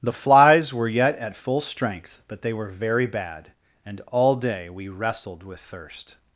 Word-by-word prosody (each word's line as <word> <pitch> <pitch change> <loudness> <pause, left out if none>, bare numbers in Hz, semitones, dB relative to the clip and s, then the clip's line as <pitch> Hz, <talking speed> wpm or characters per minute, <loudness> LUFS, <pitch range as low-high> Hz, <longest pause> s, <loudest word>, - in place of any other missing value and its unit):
The 120 - -2
flies 145 +4 +6
were 115 -1 -3
yet 125 +6 +1
at 110 -2 -9
full 135 +2 -4
strength, 105 - -7
but - - -15
they 115 - -4
were 110 -1 -8
very 115 +5 -2
bad; 125 - -10 0.3
and 100 -1 -14
all 130 +2 +2
day 115 -9 -6
we 95 +2 -14
wrestled 100 -2 -8
with 95 -2 -17
thirst. - - -17
115 Hz, 180 wpm, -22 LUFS, 100-125 Hz, 0.3 s, flies